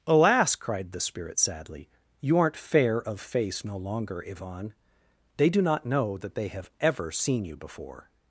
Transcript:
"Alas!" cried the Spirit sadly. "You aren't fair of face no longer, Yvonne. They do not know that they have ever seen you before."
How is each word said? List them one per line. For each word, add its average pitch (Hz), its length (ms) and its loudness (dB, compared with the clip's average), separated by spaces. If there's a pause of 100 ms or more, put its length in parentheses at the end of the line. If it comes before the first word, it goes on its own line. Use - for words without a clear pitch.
"Alas!" 180 480 6
cried 95 360 -6
the 92 80 -10
Spirit - 400 -6
sadly. 80 500 -4 (300)
"You 147 180 2
aren't 160 200 2
fair 117 440 4
of 107 180 -6
face - 460 -2
no 104 120 -6
longer, 95 480 -6
Yvonne. 92 480 -10 (640)
They 147 120 4
do 196 120 4
not 160 240 2
know 120 320 0
that 98 180 -10
they 104 140 -2
have 92 200 -10 (100)
ever 151 320 0
seen 120 340 0
you 78 120 -10
before." 71 540 -14 (200)